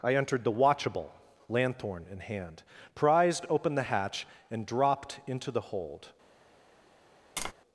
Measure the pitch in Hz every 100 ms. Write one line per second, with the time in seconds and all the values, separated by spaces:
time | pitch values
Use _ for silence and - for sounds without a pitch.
0 | 120 139 135 147 113 107 139 143 - 95
1 | 73 - - _ - 117 127 123 104 90
2 | 85 95 - 104 85 80 - - - -
3 | 147 165 175 165 - 151 170 139 123 107
4 | 101 - - - _ 113 101 117 139 135
5 | - - - 127 143 117 - 101 80 78
6 | - _ _ _ _ _ _ _ _ _
7 | _ - _ - - - _